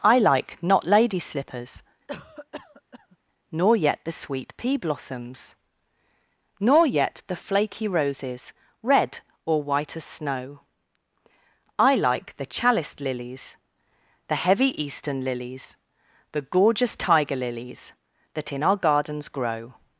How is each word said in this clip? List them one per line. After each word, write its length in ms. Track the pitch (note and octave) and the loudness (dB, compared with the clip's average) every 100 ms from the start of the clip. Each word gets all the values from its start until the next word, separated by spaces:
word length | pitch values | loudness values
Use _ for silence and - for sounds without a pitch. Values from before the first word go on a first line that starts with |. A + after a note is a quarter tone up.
I 140 | G#3 B3+ | 6 6
like 400 | F3+ C3+ - - | 6 2 0 -8
not 240 | E3+ G3 D#3+ | 2 2 4
lady 320 | G#3 A#3 F#3+ | 4 4 0
slippers, 640 | - C#3+ - B2 B2 - _ _ - - E5 D#5 - - D#5 - _ - _ _ _ _ _ | -4 -6 -6 -10 -10 -16 _ _ -16 -16 -16 -20 -16 -16 -18 -20 _ -20 _ _ _ _ _
Nor 240 | D#3+ F#3+ A3+ | 0 4 4
yet 240 | D3+ - | 2 0
the 80 | - | -6
sweet 420 | - - C3+ - - | -8 -6 -6 -6 -6
pea 200 | B3 C4+ | -2 -2
blossoms, 800 | E3+ C#3+ - B2 A#2+ C3 - _ _ _ _ _ _ _ _ _ _ _ | -2 -4 -6 -8 -8 -8 -10 _ _ _ _ _ _ _ _ _ _ _
Nor 260 | G#3 D4+ | 4 4
yet 380 | D#4+ D#3 C3+ - - | 4 2 0 -4 -10
the 80 | - | -10
flaky 500 | - G3 G#3+ - G#3+ | -2 0 0 -2 -2
roses, 680 | F3+ C#3+ C#3 C3 B2 - _ _ _ | 2 0 -2 -6 -8 -10 _ _ _
Red, 380 | A#3 C4+ B2+ - _ _ | 2 2 2 -6 _ _
or 180 | - D#3 | 0 0
white 320 | C#3+ C#3+ D3+ | 2 -2 -2
as 80 | E3 | -8
snow; 600 | - - D3 C3 C3 C#3+ _ _ _ _ _ _ _ _ _ _ _ - | -8 -6 -4 -4 -6 -14 _ _ _ _ _ _ _ _ _ _ _ 2
I 160 | B3 | 4
like 420 | C4 C3+ B2 - - | 4 2 0 -6 -12
the 80 | C#3+ | -8
chaliced 540 | - A#3+ A3 D3+ - | 0 2 2 -2 -6
lilies, 560 | - B2+ B2 C3 - - _ _ _ _ _ _ - | -6 -4 -8 -8 -8 -10 _ _ _ _ _ _ -4
The 80 | |
heavy 400 | D3 F3+ G3 C4 - | 0 2 4 2 0
Eastern 400 | D3 - - C3+ | -6 -4 -4 -2
lilies, 540 | C3 B2 B2 C3 - - _ _ _ _ _ | -2 -4 -6 -10 -14 -18 _ _ _ _ _
The 100 | D3+ | -8
gorgeous 560 | C3+ F#3 G#3 G#3+ B3 - | 0 4 4 4 0 0
tiger 380 | - D#3+ D3 | 4 4 4
lilies, 580 | C3+ B2 A#2+ B2 - - _ _ _ _ | -2 -4 -6 -8 -10 -12 _ _ _ _
That 180 | D#3 - | -8 -6
in 120 | C#3 | 0
our 140 | D3+ G3 | 2 2
gardens 520 | D#3+ D3 D3 D3+ - | 2 2 0 -6 -6
grow. 460 | C#3+ A#2+ A2+ A#2 - _ | -4 -4 -4 -10 -18 _